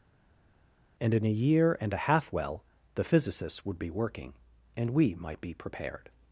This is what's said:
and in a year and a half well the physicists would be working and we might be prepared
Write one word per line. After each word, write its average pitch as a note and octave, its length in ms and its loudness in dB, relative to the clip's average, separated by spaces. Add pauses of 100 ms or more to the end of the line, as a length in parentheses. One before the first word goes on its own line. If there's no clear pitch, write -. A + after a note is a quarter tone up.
(1000)
and A2+ 140 4
in A2 100 4
a A2 160 2
year D#3+ 400 4
and G2+ 140 -2
a F2+ 100 -4
half D3+ 280 2
well D2+ 320 -4 (320)
the G2 80 -2
physicists G2+ 600 2
would F#2+ 140 -4
be E2+ 120 -6
working F2 440 -6 (420)
and A#2 140 -2
we C3 240 2
might E2 260 -10
be F2 140 -8
prepared - 560 -10 (220)